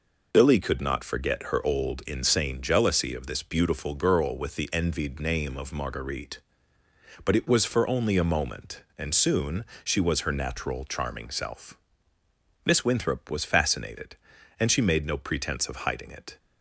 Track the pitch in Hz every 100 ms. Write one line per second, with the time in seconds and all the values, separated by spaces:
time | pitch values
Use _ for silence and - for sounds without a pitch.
0 | _ _ _ - 135 110 - 71 69 67
1 | - 58 65 67 - - 73 69 65 64
2 | - 69 64 - 71 65 67 85 113 -
3 | 67 62 64 - - 82 85 76 76 71
4 | 90 90 69 65 73 - 73 82 85 80
5 | 76 67 78 82 71 65 69 73 69 67
6 | 67 67 - - _ _ _ _ _ _
7 | - - - 107 - 120 - 117 113 127
8 | 110 92 85 78 65 50 - - _ -
9 | 76 - 165 123 71 87 - - - -
10 | 85 78 80 69 65 - 67 64 65 -
11 | 60 57 57 - 53 - - - _ _
12 | _ _ _ _ _ _ - 85 117 123
13 | - 64 - 76 - 85 - - 53 55
14 | - - _ - - _ 113 - 107 80
15 | 76 73 - 69 - 62 - - - 62
16 | - - - - _ _